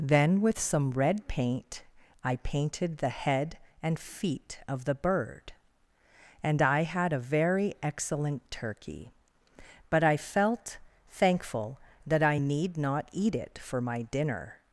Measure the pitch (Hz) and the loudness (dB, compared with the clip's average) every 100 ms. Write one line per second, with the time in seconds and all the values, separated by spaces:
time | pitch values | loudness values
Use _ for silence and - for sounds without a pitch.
0 | 139 147 151 190 220 220 - 156 139 127 | 4 6 6 6 4 2 0 2 2 2
1 | 139 208 - - 123 127 - - - - | 2 2 -2 -2 0 -2 -6 -18 -18 -20
2 | - _ 131 127 - 143 151 - 175 151 | -20 _ -4 -2 -2 0 -2 -2 -6 -2
3 | 123 - - 135 156 - - _ 160 165 | -4 -2 0 0 -2 -8 -20 _ -4 -4
4 | - - 190 131 - - - 131 127 135 | -6 -6 -4 -4 -8 -18 -8 -6 -4 -2
5 | 175 190 117 - - - _ _ _ _ | 0 0 -2 -12 -20 -20 _ _ _ _
6 | _ _ - _ 156 151 139 147 165 180 | _ _ -20 _ -2 4 4 4 0 0
7 | 175 143 123 151 165 190 202 - 147 - | 0 -2 0 2 2 2 -2 -2 -6 -6
8 | - 147 147 147 _ - 113 101 - 76 | -6 -2 -2 -4 _ -8 -8 -8 -12 -14
9 | - _ _ _ _ - - - - 160 | -16 _ _ _ _ -20 -20 -20 0 2
10 | 160 151 - 202 208 240 - - - _ | 4 2 0 0 0 0 -8 -16 -20 _
11 | _ - 190 180 - 117 107 131 - _ | _ 2 4 4 -2 -6 -8 -12 -20 _
12 | - 156 151 147 139 143 180 160 143 143 | 0 4 4 4 2 0 0 -2 -2 -2
13 | - - 214 147 - - - 127 123 120 | -4 -2 0 -2 -8 -14 -6 -4 -2 -4
14 | 117 135 151 98 - - _ | -4 -2 -2 -2 -8 -16 _